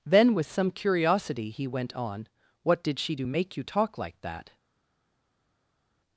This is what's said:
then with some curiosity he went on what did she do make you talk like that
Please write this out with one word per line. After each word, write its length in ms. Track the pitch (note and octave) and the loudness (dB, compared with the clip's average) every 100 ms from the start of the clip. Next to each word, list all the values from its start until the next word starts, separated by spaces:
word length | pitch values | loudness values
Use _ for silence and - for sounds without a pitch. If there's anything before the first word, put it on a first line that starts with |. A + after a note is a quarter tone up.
then 280 | - F#3+ A#3+ | 6 6 8
with 180 | G3+ D3+ | 4 0
some 200 | - F#3 | 0 -2
curiosity 800 | - G3+ F3+ D#3+ G3+ - B2 A2 | 0 0 2 4 2 0 -6 -6
he 160 | A2 C3+ | -6 -6
went 260 | B2+ B2 | -4 -6
on 320 | C3 A#2 G2+ A2+ _ _ _ | -6 -6 -8 -12 _ _ _
what 200 | D#3+ F3 | 0 0
did 140 | E3 C#3 | 0 -4
she 180 | - | -6
do 140 | C#3+ B2+ | -4 -4
make 320 | D3 F#3 - | -4 -4 -8
you 60 | |
talk 360 | C3 G3+ G#3+ - | -4 -2 -2 -2
like 240 | F2 - | -10 -8
that 280 | F2+ E2 - _ _ _ _ _ _ _ _ _ _ _ _ _ _ _ _ | -10 -10 -14 _ _ _ _ _ _ _ _ _ _ _ _ _ _ _ _